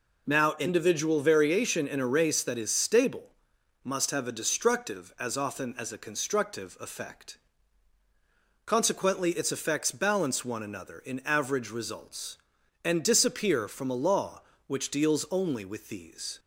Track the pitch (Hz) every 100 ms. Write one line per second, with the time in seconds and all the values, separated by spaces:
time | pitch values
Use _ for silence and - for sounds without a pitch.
0 | _ _ - 151 311 - 180 175 170 160
1 | 156 156 139 156 147 180 247 175 139 139
2 | 123 143 160 - - 117 107 - - 226
3 | 262 113 - _ _ _ _ _ 123 135
4 | - 143 123 113 107 - 233 240 - 95
5 | 87 - 123 127 139 - 127 120 113 104
6 | - 104 - 208 202 - 92 - 107 -
7 | - - - - _ _ _ _ _ _
8 | _ _ _ _ _ _ - 226 - -
9 | 190 190 175 170 - 135 - 151 - 127
10 | 196 208 147 - 123 113 104 101 90 82
11 | 135 131 151 151 131 135 113 117 104 98
12 | - - - - _ _ _ _ 165 170
13 | 208 233 247 - 214 135 101 - 131 123
14 | 160 190 98 - _ _ - 135 - 143
15 | 156 151 - 185 185 120 95 104 - 104
16 | 80 - - -